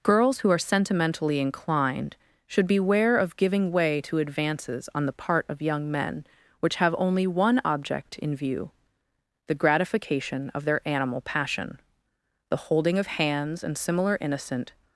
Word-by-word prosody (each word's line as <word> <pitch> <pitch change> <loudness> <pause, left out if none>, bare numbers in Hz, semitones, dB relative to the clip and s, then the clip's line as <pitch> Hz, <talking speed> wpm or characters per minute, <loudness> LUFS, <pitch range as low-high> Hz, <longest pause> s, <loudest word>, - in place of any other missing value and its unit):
Girls 235 +6 +5
who 210 - +3
are 175 -1 +5
sentimentally 165 -6 +1
inclined 135 - -1 0.3
should 200 - +2
beware 205 +5 +4
of 180 -3 0
giving 195 -1 +2
way 160 -4 +2
to 160 +3 -3
advances 150 -4 -3
on 145 -1 0
the 135 - -1
part 165 +2 0
of 150 - -7
young 150 -1 -2
men 145 0 -3 0.4
which 165 - +1
have 170 -2 +3
only 185 0 +2
one 205 +8 +4
object 145 -1 -3
in 150 -1 -3
view: 135 -2 -4 0.8
the 155 - 0
gratification 150 -4 +1
of 145 +1 -7
their 150 0 +1
animal 135 -3 -1
passion. - - -3 0.7
The - - -4
holding 170 +4 +3
of 200 - -3
hands 150 +1 -1
and 150 - -4
similar 185 +4 +1
innocent 140 -4 -5
155 Hz, 155 wpm, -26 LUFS, 145-185 Hz, 0.8 s, Girls